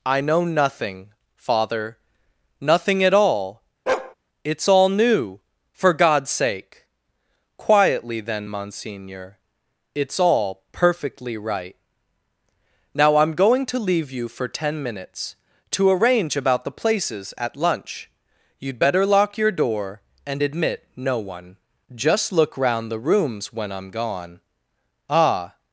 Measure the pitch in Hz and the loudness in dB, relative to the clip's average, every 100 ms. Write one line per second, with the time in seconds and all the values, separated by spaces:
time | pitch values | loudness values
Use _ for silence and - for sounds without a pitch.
0 | 131 135 143 165 175 156 139 - 107 95 | 0 0 2 0 2 0 0 -2 -8 -8
1 | 101 _ _ _ - 113 110 113 110 117 | -18 _ _ _ -2 0 0 -4 -6 -12
2 | _ _ _ _ _ _ 143 170 - 190 | _ _ _ _ _ _ 2 2 2 2
3 | 190 196 202 110 95 110 _ _ - 523 | 4 4 4 0 -4 -12 _ _ -2 -2
4 | - _ _ _ 151 156 - 190 190 196 | -4 _ _ _ -6 -2 4 6 6 4
5 | 240 202 107 95 _ _ _ _ 185 160 | 2 2 -2 -10 _ _ _ _ 2 4
6 | 170 147 139 - 131 98 _ - _ _ | 4 4 0 -2 -2 -2 _ -20 _ _
7 | _ _ _ _ _ - - 208 185 131 | _ _ _ _ _ -8 4 4 6 2
8 | 117 113 104 107 104 104 101 - 113 101 | -4 -6 -4 -6 -6 -8 -8 -10 -12 -12
9 | 95 95 92 104 _ _ _ _ _ 147 | -12 -14 -14 _ _ _ _ _ _ -6
10 | 135 - 180 131 101 95 _ - 175 170 | -4 0 2 2 0 -8 _ 2 2 2
11 | 143 - 123 110 107 101 90 - _ _ | -8 -8 -8 -6 -4 -6 -6 -16 _ _
12 | _ _ _ _ _ _ _ _ _ 143 | _ _ _ _ _ _ _ _ _ 2
13 | 151 151 156 156 202 254 269 247 202 175 | 4 4 2 4 2 2 -2 -4 0 -2
14 | 143 131 117 - 123 - 151 156 135 101 | -2 -6 -8 -6 -8 -4 -6 -4 -6 -8
15 | - - - - _ _ _ - 190 185 | -14 -12 -14 -14 _ _ _ 0 2 4
16 | 233 247 160 143 131 127 147 - 226 220 | 2 2 0 -2 0 0 -2 -4 -2 -2
17 | - 107 95 - 120 139 165 117 - - | -4 -8 -10 -8 -8 -2 -2 -2 -8 -16
18 | - _ _ _ _ _ 135 123 165 180 | -16 _ _ _ _ _ -10 0 0 2
19 | 196 202 202 - 214 170 131 107 98 104 | 2 2 2 0 -2 0 -2 -2 -6 -10
20 | _ _ - 139 143 156 151 104 _ - | _ _ -10 -4 -2 0 -2 -4 _ -6
21 | 131 123 101 90 90 92 _ _ _ 120 | -4 -2 -6 -12 -14 -20 _ _ _ -2
22 | 135 208 - 175 151 - 131 117 113 113 | 0 0 2 2 2 2 0 0 -4 -6
23 | 131 202 147 104 - 110 104 98 95 107 | 0 2 0 -4 -8 -8 -6 -8 -8 -6
24 | 117 95 87 87 _ _ _ _ _ _ | -6 -6 -10 -16 _ _ _ _ _ _
25 | - 156 151 98 90 _ _ | 0 4 4 2 -6 _ _